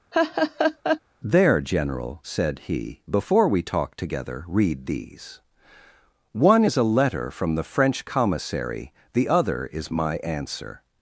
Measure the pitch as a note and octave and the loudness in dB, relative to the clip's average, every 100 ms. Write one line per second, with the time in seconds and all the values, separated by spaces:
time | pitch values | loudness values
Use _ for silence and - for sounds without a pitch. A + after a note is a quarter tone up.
0 | _ D#4+ D#4+ - D#4 - D#4 - C#4+ D#4 | _ 0 0 0 -2 0 -2 0 -4 -4
1 | _ _ G#2+ E3+ F#3 E2+ C#2+ F2 C#2+ C2 | _ _ 2 4 6 4 2 -2 0 -4
2 | A#1+ - - - D#2+ C#2 - D2+ A1 - | -8 -10 -8 -2 -2 -2 -6 -6 -6 -12
3 | - G2+ - G3+ F#3+ F#2+ - F2 C#2+ - | -4 -4 2 2 4 2 0 -4 -4 -6
4 | E2 D2 B1+ B1+ F2 F#2+ G2 C2+ C2 C2+ | -6 -6 -6 -10 -2 2 2 0 -4 -6
5 | - - - - _ _ _ - - _ | -6 -16 -20 -20 _ _ _ -20 -20 _
6 | _ _ _ G#2+ D#3+ A3+ G#3+ C#3 A2+ A2+ | _ _ _ 2 6 6 4 4 2 2
7 | C#3 D2+ B1+ - F2 D#2+ - - C3+ B2+ | 2 -2 -6 -4 -2 0 -2 2 2 2
8 | - C3+ A2+ D#2+ - C#2+ B1 A1+ B1 _ | -4 0 0 0 -4 -6 -4 -6 -10 _
9 | _ A#2 C3 E3+ A2+ B1+ C2+ D#2 D2+ D#2+ | _ -2 2 2 0 -4 -4 -8 -4 -2
10 | D#2 E2 E2 D2+ C2+ - G#1 G#1 _ _ | -2 -4 -4 -6 -6 -10 -12 -16 _ _